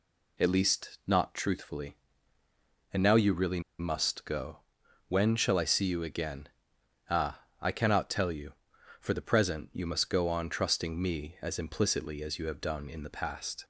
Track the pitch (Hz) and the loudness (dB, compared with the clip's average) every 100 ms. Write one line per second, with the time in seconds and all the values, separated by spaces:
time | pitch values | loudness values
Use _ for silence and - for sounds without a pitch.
0 | _ _ _ _ 90 92 95 - - - | _ _ _ _ 2 4 2 0 -6 -12
1 | - 95 - - 101 92 - 76 71 - | 2 2 2 -4 -2 -2 -4 -8 -8 -12
2 | _ _ _ _ _ _ _ _ _ 98 | _ _ _ _ _ _ _ _ _ 2
3 | 98 113 104 90 90 90 - - 85 78 | 6 6 6 2 0 0 -4 -6 -4 -2
4 | - - - 76 69 78 _ _ _ _ | -2 -4 -6 -4 -4 -10 _ _ _ _
5 | _ 92 107 113 - 92 82 - 95 87 | _ 2 4 2 2 2 2 0 2 0
6 | 82 - 78 69 71 _ _ _ _ _ | -2 -4 -4 -6 -14 _ _ _ _ _
7 | _ 87 73 - _ _ 95 - 110 101 | _ 0 0 -4 _ _ -6 0 2 2
8 | - - 92 76 73 - _ _ - - | 2 -2 -2 -2 -8 -16 _ _ -20 -10
9 | - - - 113 92 80 - - 85 82 | -4 -4 2 4 4 -2 -6 -6 -4 -2
10 | - 92 87 85 85 - 92 - 82 82 | 0 2 2 0 -2 -2 0 0 -2 -2
11 | 90 82 76 - 82 - 78 - 104 - | -2 -2 -6 -8 -6 -6 -8 0 0 0
12 | - 76 78 - 80 73 85 76 71 80 | -4 -6 -6 -4 -6 -4 -4 -4 -6 -8
13 | 73 - 80 71 - - | -10 -6 -6 -6 -10 -10